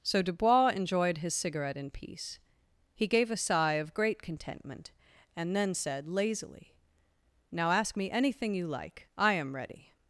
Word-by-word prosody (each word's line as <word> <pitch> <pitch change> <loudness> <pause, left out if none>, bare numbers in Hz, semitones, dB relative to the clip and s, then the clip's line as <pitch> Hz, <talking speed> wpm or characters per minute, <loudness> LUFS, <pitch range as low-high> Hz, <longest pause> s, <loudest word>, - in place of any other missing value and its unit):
So 200 - +3
Dubois 225 +8 +5
enjoyed 180 -5 +1
his 170 0 -3
cigarette 145 -5 -2
in 140 0 -8
peace. - - -11 0.5
He 220 -1 -1
gave 230 +1 +4
a 225 - -2
sigh 160 -6 +3
of 155 +1 -3
great 215 0 0
contentment, 160 -4 -11 0.4
and 170 +3 -3
then 200 -2 +1
said, 140 -2 -3
lazily 200 +4 -3 0.8
"Now, 170 0 0
ask 210 +3 +2
me 195 -2 -3
anything 235 -2 0
you 180 -3 -3
like. 140 -5 -9
I 210 +2 +6
am 140 -7 -3
ready." 130 - -11
180 Hz, 160 wpm, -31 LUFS, 160-215 Hz, 0.8 s, I